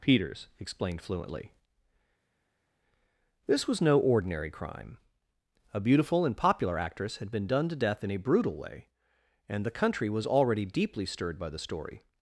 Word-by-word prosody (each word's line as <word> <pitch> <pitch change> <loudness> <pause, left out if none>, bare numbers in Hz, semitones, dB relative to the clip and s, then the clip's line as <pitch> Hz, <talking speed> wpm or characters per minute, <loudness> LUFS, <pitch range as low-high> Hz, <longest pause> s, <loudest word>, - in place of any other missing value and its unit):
Peters 130 -3 +3
explained 85 -4 -6
fluently. 90 -3 -8 1.9
This 145 - +3
was 235 -9 0
no 145 -3 +7
ordinary 90 - +2
crime. - - -12 0.8
A 105 - -2
beautiful 150 - +4
and 115 - -1
popular - - +2
actress 100 +3 -5
had 105 -3 -11
been 100 -4 -3
done 140 +5 +2
to 165 - -5
death 105 -5 -1
in 100 - -3
a 100 - -3
brutal 90 - +2
way, - - -13 0.6
and 105 0 -4
the 115 - -2
country 130 - 0
was 110 +1 -2
already 120 -6 +3
deeply 110 - -2
stirred 85 -4 -5
by - - -7
the - - -11
story. - - -8
110 Hz, 155 wpm, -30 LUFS, 100-140 Hz, 1.9 s, no